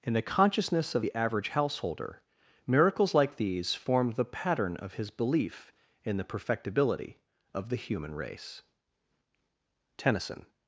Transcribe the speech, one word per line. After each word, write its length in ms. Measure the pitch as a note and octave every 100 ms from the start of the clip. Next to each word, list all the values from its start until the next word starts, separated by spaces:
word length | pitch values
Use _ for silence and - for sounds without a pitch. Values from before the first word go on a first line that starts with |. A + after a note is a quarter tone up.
In 100 | -
the 100 | A2+
consciousness 720 | - - G3+ G#3 - E3+ D#3
of 80 | A#2+
the 160 | G#2+
average 340 | A2+ A2+ A2 -
householder 720 | D3 D3 - F#2 D#2 - - _ _ _ _ -
miracles 480 | C3 F3+ F#3+ G3
like 220 | D3+ C#3 -
these 380 | G#2 F2+ F2+
formed 420 | - - B2+ B2 A#2
the 80 |
pattern 520 | A#2+ - F3+ D3+ F#2+ F2
of 160 | F#2+
his 160 | - G#2
belief 640 | - A#2 D#3 G2+ - - _ _ _
in 120 | A2+ G2
the 80 |
perfectibility 960 | F#2 F#2+ - A2+ G2+ A2+ C3+ F#2 - - _ _ _
of 160 | G2 A2
the 60 | A#2+
human 380 | - G2+ D2+
race. 480 | D2+ A#1+ - - - _ _ _ _ _ _ _ _ _ _ _ _ _ -
Tennyson 480 | C#3+ G2+ - - - _